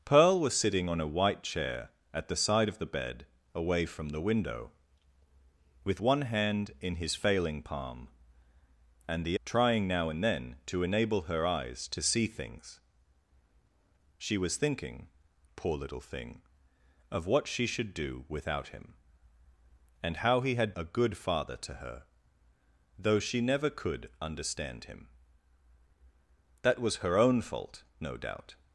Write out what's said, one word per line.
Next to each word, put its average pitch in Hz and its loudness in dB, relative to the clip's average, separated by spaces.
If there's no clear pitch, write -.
Pearl 170 10
was 143 2
sitting 95 2
on 85 2
a 80 0
white 87 2
chair 62 -4
at 78 -4
the 87 -2
side 107 4
of 95 -6
the 82 -2
bed 62 -4
away 85 2
from 78 -8
the 76 -4
window, 80 0
with 95 0
one 135 2
hand 104 0
in 90 -4
his 82 -4
failing 85 0
palm, 64 -10
and 82 -4
the 87 0
trying 117 2
now 87 0
and 78 -4
then 65 -2
to 90 -2
enable 104 0
her 82 -2
eyes 67 -4
to - -8
see 117 0
things. - -12
She - -2
was 90 0
thinking, 87 -4
poor 80 -2
little 67 -8
thing, 58 -12
of 98 -4
what 131 2
she - -2
should 110 -4
do 67 -6
without 73 -4
him, - -18
and 85 -4
how 123 4
he 131 0
had 110 0
a 85 -6
good 113 0
father 76 -2
to - -12
her, 62 -12
though 107 4
she 120 0
never 139 2
could 71 -4
understand 76 -6
him. - -16
That 123 4
was 113 0
her 90 2
own 123 6
fault, - -8
no 71 -6
doubt. 55 -10